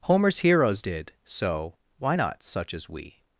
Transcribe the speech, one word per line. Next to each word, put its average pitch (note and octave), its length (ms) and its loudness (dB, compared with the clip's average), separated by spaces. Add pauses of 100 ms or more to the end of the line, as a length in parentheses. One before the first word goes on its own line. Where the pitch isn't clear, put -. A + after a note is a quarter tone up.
Homer's G3 340 4
heroes D3+ 420 4
did D#2+ 340 -8 (120)
so, E2 500 -4 (240)
Why C3+ 160 -2
not C3 280 -2
such - 320 -6
as E2 140 -10
we? - 320 -14 (200)